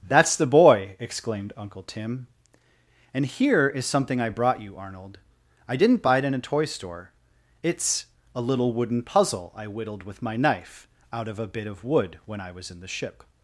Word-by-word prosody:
"That's 165 Hz, -, +6 dB
the 160 Hz, -, +2 dB
boy!" 110 Hz, -, +7 dB
exclaimed 110 Hz, -3 st, -7 dB
Uncle 100 Hz, -3 st, -14 dB
Tim. 120 Hz, +5 st, -9 dB, 0.9 s
"And 135 Hz, +2 st, -1 dB
here 230 Hz, -, +3 dB
is 130 Hz, -3 st, -4 dB
something 135 Hz, -2 st, 0 dB
I 115 Hz, -1 st, -1 dB
brought 120 Hz, +3 st, 0 dB
you, 100 Hz, -2 st, -15 dB
Arnold. 95 Hz, 0 st, -16 dB, 0.5 s
I 120 Hz, -, -3 dB
didn't 235 Hz, -, +5 dB
buy 130 Hz, 0 st, +5 dB
it 135 Hz, -, 0 dB
in 140 Hz, -, 0 dB
a 135 Hz, -, -2 dB
toy 145 Hz, +4 st, -1 dB
store. 90 Hz, -, -10 dB, 0.5 s
It's -, -, 0 dB, 0.3 s
a 125 Hz, -, -5 dB
little 125 Hz, -1 st, 0 dB
wooden 120 Hz, 0 st, -2 dB
puzzle 120 Hz, -, +1 dB
I 110 Hz, -1 st, -11 dB
whittled 105 Hz, -2 st, -10 dB
with 105 Hz, +3 st, -16 dB
my 110 Hz, -2 st, -5 dB
knife 120 Hz, -9 st, -1 dB, 0.2 s
out 115 Hz, -1 st, -6 dB
of 110 Hz, -, -10 dB
a 115 Hz, -, -5 dB
bit 105 Hz, +2 st, -9 dB
of 105 Hz, 0 st, -12 dB
wood 150 Hz, +6 st, 0 dB
when 105 Hz, -2 st, -10 dB
I 90 Hz, -1 st, -12 dB
was 90 Hz, 0 st, -13 dB
in 90 Hz, -1 st, -17 dB
the 95 Hz, -, -17 dB
ship." -, -, -8 dB
115 Hz, 195 wpm, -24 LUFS, 100-130 Hz, 0.9 s, boy